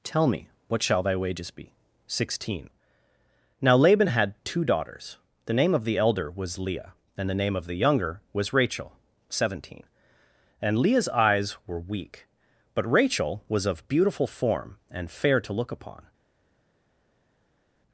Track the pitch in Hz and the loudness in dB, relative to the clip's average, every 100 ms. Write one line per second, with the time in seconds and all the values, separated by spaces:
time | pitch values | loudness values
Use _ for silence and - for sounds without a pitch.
0 | - 160 156 78 - _ _ 113 - 98 | -2 2 2 0 -6 _ _ -4 0 0
1 | 95 95 92 90 87 - - _ _ _ | 2 -2 -2 -6 -10 -16 -20 _ _ _
2 | _ - - - - 90 - _ _ _ | _ -6 -4 -6 -8 -8 -10 _ _ _
3 | _ _ _ _ _ _ 131 127 160 208 | _ _ _ _ _ _ 6 8 8 6
4 | 196 120 101 - - 175 143 85 65 - | 4 2 0 -4 -6 -2 0 0 -2 -12
5 | - - _ _ - 117 170 160 110 98 | -18 -20 _ _ -4 0 2 2 0 2
6 | 110 95 76 90 92 92 95 82 - _ | 2 2 -4 -6 -8 -4 -4 -6 -8 _
7 | _ - 95 95 101 95 85 87 127 139 | _ -6 -2 0 0 -2 -4 0 2 2
8 | 85 90 _ 101 101 135 123 - 71 _ | 0 -6 _ -4 0 0 0 -4 -12 _
9 | _ _ _ - 110 90 - 50 - _ | _ _ _ -4 -4 -4 -12 -20 -20 _
10 | _ _ _ _ _ _ 107 107 165 254 | _ _ _ _ _ _ 0 2 2 2
11 | - 120 110 101 101 - - 85 87 104 | 0 2 4 4 0 -8 -8 -8 -6 -8
12 | 80 - _ _ _ _ _ - 107 160 | -8 -18 _ _ _ _ _ -4 2 2
13 | 262 - 78 104 _ 107 98 85 _ 143 | 2 0 -2 -4 _ 0 0 -4 _ 0
14 | 196 - 131 - 123 82 55 - _ 90 | 0 0 -6 -2 -2 -2 -6 -20 _ -10
15 | 85 - 143 131 - 101 - - - - | -10 -2 2 2 0 -6 -6 -10 -14 -18
16 | - _ _ _ _ _ _ _ _ _ | -20 _ _ _ _ _ _ _ _ _
17 | _ _ _ _ _ _ _ _ _ | _ _ _ _ _ _ _ _ _